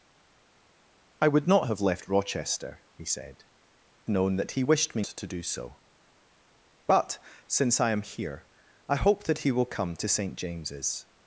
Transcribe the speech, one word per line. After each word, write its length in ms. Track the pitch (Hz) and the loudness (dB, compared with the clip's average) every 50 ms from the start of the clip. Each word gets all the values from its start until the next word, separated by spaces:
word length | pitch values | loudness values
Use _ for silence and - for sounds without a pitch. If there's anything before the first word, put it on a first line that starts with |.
| _ _ _ _ _ _ _ _ _ _ _ _ _ _ _ _ _ _ _ _ _ _ _ _ | _ _ _ _ _ _ _ _ _ _ _ _ _ _ _ _ _ _ _ _ _ _ _ _
"I 80 | - 151 | 2 4
would 180 | 143 147 143 | 4 4 6
not 200 | 165 196 190 147 | 6 4 4 4
have 140 | 127 110 95 | 2 0 2
left 280 | 101 95 90 - - - | 2 2 2 0 -2 2
Rochester," 720 | 98 98 98 - - 82 76 - - - - 65 71 - _ _ _ | 2 2 2 2 -4 -4 -4 -4 -6 -6 -6 -12 -12 -16 _ _ _
he 120 | - 82 | -12 -6
said, 380 | - - - 67 67 67 - - _ _ _ _ _ _ _ _ _ _ _ _ | -6 -6 -6 -6 -12 -16 -20 -20 _ _ _ _ _ _ _ _ _ _ _ _
"known 300 | - 104 95 92 95 95 | 0 2 2 4 2 2
that 140 | 92 - - | 0 -2 -2
he 120 | - 135 | -2 -2
wished 360 | 127 135 156 143 - - - | 2 4 4 2 2 -2 -2
me 80 | 117 101 | -4 -4
to 240 | - - - - | -4 -8 -12 -10
do 160 | 85 92 87 87 | -8 -8 -8 -6
so: 380 | - - - 62 62 - _ _ _ _ _ _ _ _ _ _ _ _ _ _ _ _ _ _ _ _ _ _ | -6 -8 -8 -10 -12 -14 _ _ _ _ _ _ _ _ _ _ _ _ _ _ _ _ _ _ _ _ _ _
but, 320 | - 190 185 - - - - - - - - - | 4 4 4 4 0 -8 -12 -12 -20 -20 -20 -10
since 320 | - - - 139 123 117 - | -6 -2 0 2 2 2 2
I 120 | 131 113 | 2 2
am 100 | 110 104 | 0 -2
here, 460 | 101 - - - 101 78 71 69 - _ _ _ _ _ _ _ _ - | -4 -6 -8 -6 -6 -6 -6 -10 -14 _ _ _ _ _ _ _ _ -2
I 60 | 139 | -2
hope 300 | 139 - 202 208 196 - | 2 4 2 2 2 0
that 140 | - 151 - | -2 -2 0
he 120 | - 139 | 0 0
will 160 | 120 123 123 | 2 2 0
come 280 | - - - 98 87 85 | 0 -2 -4 -4 -4 -4
to 140 | - - 104 | -4 -2 -2
Saint 280 | - - 101 92 64 | -2 -2 -2 -6 -6
James's." 680 | - - 85 85 85 78 71 71 71 69 - - - - _ _ _ _ | -6 -6 -6 -6 -6 -8 -10 -10 -6 -6 -6 -6 -8 -12 _ _ _ _